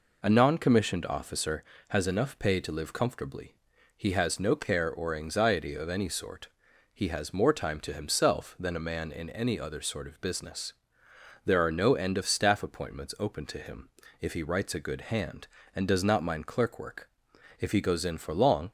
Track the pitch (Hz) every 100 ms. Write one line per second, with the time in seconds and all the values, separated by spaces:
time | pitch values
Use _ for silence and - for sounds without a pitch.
0 | _ _ 104 110 131 160 147 113 - 90
1 | - 73 - - - 78 - - _ 104
2 | 92 92 139 - 104 92 - 80 80 -
3 | 123 - 69 - - _ _ _ _ _
4 | 104 92 85 - 98 151 - 90 82 -
5 | 82 78 78 104 113 90 76 73 80 92
6 | 98 - - - - _ _ _ _ -
7 | 92 80 78 92 127 151 80 78 - 80
8 | 76 - 151 - - - 90 85 82 82
9 | 80 69 82 - 123 101 73 73 - 73
10 | 69 - 92 87 - - - _ _ _
11 | _ - - - - 90 82 82 110 98
12 | 92 95 - - 101 104 80 - 65 58
13 | 71 - 107 - 73 - - 57 - _
14 | - _ 82 87 76 90 98 85 73 67
15 | - 113 85 - - - - 95 95 95
16 | 95 92 85 80 - - 117 - 67 -
17 | - _ _ _ - - 92 104 92 85
18 | 87 80 - 80 135 80 87